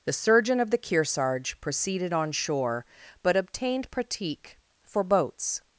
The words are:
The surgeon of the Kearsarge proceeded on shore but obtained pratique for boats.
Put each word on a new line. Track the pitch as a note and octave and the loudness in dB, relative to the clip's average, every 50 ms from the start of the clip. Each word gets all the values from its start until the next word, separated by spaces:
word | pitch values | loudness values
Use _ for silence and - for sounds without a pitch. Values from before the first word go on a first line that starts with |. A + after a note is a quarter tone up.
| _ | _
The | - C#3 | -4 -6
surgeon | - - A3 A3 A#3 G#3+ A#3+ B3+ B3 | 0 4 6 6 6 6 4 2 2
of | A#3+ G#3+ | 2 2
the | A#3 | 0
Kearsarge | A#3+ - - F#3+ D#3+ D#3 - - D3+ C3+ C3 C3 B2+ C3 - - _ | -2 0 0 2 2 2 2 0 -2 0 0 0 -2 -4 -8 -10 _
proceeded | - D#3 C#3 - - G3 F#3+ F#3 F3+ F3 | -8 -6 -4 -4 -4 -4 -2 -4 -2 -2
on | F3 D#3+ D#3 D#3 | -2 -2 -2 -2
shore | D3 - - - D3+ C#3 B2+ A#2+ A#2 A#2+ - _ - - - - - _ | -4 -6 -4 -2 -2 0 0 0 -2 -4 -6 _ -20 -20 -20 -20 -20 _
but | - F3+ F3 | 0 2 2
obtained | F#3+ F#3+ _ - - B3+ B3+ B3+ C4 C4 - | 2 0 _ -8 -4 -4 -2 -2 -4 -6 -6
pratique | - B3+ A#3+ _ - - G#3 E3 C#3+ _ - - - _ _ _ _ _ | -6 -6 -6 _ -6 -6 -6 -6 -6 _ -12 -20 -20 _ _ _ _ _
for | _ _ - G#3 F#3+ | _ _ -2 -2 2
boats. | F#3 G3+ F#3 D3 A#2 _ - - - - - _ _ _ | 4 2 2 2 0 _ -8 -8 -8 -8 -8 _ _ _